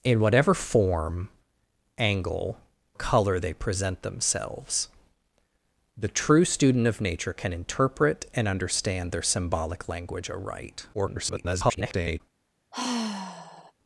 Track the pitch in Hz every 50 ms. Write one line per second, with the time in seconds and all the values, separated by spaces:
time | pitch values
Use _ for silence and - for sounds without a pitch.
0 | _ 131 120 110 107 107 104 127 143 196 180 - - - - 117 101 92 90 80
1 | 80 82 85 87 92 - _ _ _ _ _ _ _ _ _ _ _ _ _ -
2 | 120 104 101 98 87 87 85 87 90 95 110 - - _ _ _ _ _ _ -
3 | - - - 120 101 101 92 90 - 90 78 _ - 113 95 95 95 92 92 -
4 | - 104 92 - - - - - - - - - 135 - - - - - _ -
5 | _ _ _ _ _ _ _ _ _ _ _ _ _ _ _ _ _ _ _ -
6 | 104 101 - - - - 151 160 180 - - - 147 135 127 123 117 117 107 -
7 | 107 92 85 82 - - 87 - - 95 85 85 87 - - - 131 131 - -
8 | 151 151 156 - - - - 131 110 101 95 95 92 87 - - - 107 92 92
9 | 90 87 90 85 - - - 101 90 85 87 82 80 82 87 - - - 85 85
10 | 87 87 90 90 - - - 95 98 104 95 - - - - - - - - 104
11 | 98 - - - - - - - - 87 92 90 - 120 - - 92 - - 98
12 | 85 80 80 82 _ _ _ _ _ _ _ _ _ _ - 247 247 254 247 233
13 | 220 214 202 196 190 185 175 170 170 - - - - - _ _ _